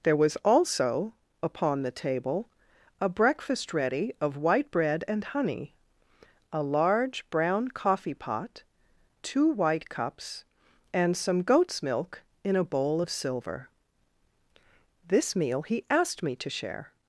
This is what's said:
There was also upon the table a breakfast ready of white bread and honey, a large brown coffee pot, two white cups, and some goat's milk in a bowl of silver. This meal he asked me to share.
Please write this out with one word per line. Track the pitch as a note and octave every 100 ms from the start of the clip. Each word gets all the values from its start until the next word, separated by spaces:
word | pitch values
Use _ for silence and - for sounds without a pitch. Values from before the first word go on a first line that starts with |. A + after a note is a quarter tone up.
There | E3
was | D3+ D3+ -
also | G3+ B3+ F4+ - B2+ B2 G#3+ _ _ _
upon | E3 - D#3+ C#3
the | C3
table | - C#3+ C3 B2+ E3+ A#3 _ _ _ _ _
a | G3
breakfast | F#3 A3+ D4+ - B3+ -
ready | D#3+ C3 C3 A3+ -
of | D3+ C#3+
white | D#3 A3+ C#4+
bread | F3 D#3 D#3 -
and | G#3+
honey, | - C#4+ A3+ A#2 C#3+ _ _ _ _ _ - _ _
a | D#3
large | C#3+ D3 E3+ G#3+ C4 - -
brown | D#3+ E3 G3 B3+
coffee | - G3+ F#3+ E3+
pot, | C3+ - A2 G3+ - _ _ _ _ _ _
two | - C4+ D#4
white | A#3 D#3+ D#3+ -
cups, | - B2 - - - _ _ _ _ _
and | F#3 F3
some | F3+ - F3+
goat's | F3+ C#4 F4+ -
milk | C#3 A#2+ F3 - _ _
in | G3+
a | F#3+
bowl | F3 C#3 C#3+ D#3+
of | E3+
silver. | - C#3 B2+ F#2 F2 C3 _ _ _ _ _ _ _ _ _ _ _ _ _ E3+
This | G3+ - F#3+
meal | C#3+ C3
he | - A#3 _
asked | D4 F4 -
me | D#3 B2+
to | D3
share. | - G2 G#2 - _